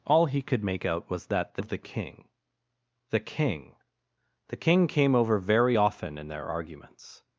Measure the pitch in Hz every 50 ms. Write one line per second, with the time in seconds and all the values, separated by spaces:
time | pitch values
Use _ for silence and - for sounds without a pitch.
0 | _ - - 165 170 147 131 139 131 - 131 110 104 98 95 95 - 92 85 85
1 | - - 90 87 - _ 104 90 87 - _ - 107 - - - - - - -
2 | 92 73 - - _ _ _ _ _ _ _ _ _ _ _ _ _ _ _ _
3 | _ _ - 110 - - - - 156 131 85 73 65 - - _ _ _ _ _
4 | _ _ _ _ _ _ _ _ _ - - - - 160 170 185 180 - - 151
5 | 143 139 131 123 117 113 110 101 92 98 107 113 120 127 123 107 104 104 - -
6 | - 80 73 76 76 76 78 76 78 82 82 85 82 78 78 71 71 - _ _
7 | - - - - _ _ _